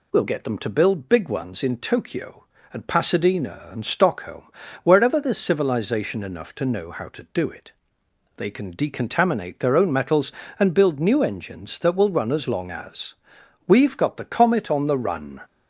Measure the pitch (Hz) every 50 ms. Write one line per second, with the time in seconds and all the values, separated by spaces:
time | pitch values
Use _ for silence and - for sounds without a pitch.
0 | _ _ - - 104 104 117 - _ 120 107 - - 107 98 143 170 196 196 156
1 | 127 _ 233 240 185 - 104 82 85 90 92 - - 127 123 117 - - 233 254
2 | - - - - - 90 - - _ _ _ _ _ _ - 113 - - - 170
3 | 156 - - 165 160 180 190 180 139 98 85 - - - - 113 - - - -
4 | 196 175 - - - - 76 76 - _ _ - - - - - _ 165 180 202
5 | 226 254 285 302 - 277 226 - - - 170 147 147 135 123 120 104 101 120 107
6 | 101 - - 110 101 98 92 82 78 - - - 139 131 117 98 82 85 85 -
7 | 87 - - - - _ _ 170 156 - - - _ - _ _ _ _ _ _
8 | _ _ _ _ _ _ _ - 110 104 - - 104 95 85 - 147 151 - -
9 | 127 - - - 180 185 151 107 90 90 - _ - 127 131 165 202 180 135 135
10 | 131 - 156 151 135 - - - - - - - 202 190 151 190 196 185 151 135
11 | 156 190 254 302 247 127 101 92 - - - - 98 - - - - 170 180 190
12 | 208 208 175 151 113 113 139 160 - - 113 92 90 90 87 - - - - -
13 | - - - _ _ _ - - - _ _ _ _ - 190 247 277 269 - -
14 | 170 - - - 101 _ - - 240 233 233 220 - - 156 143 143 147 147 131
15 | 117 98 85 80 73 71 69 67 - _ _ _ _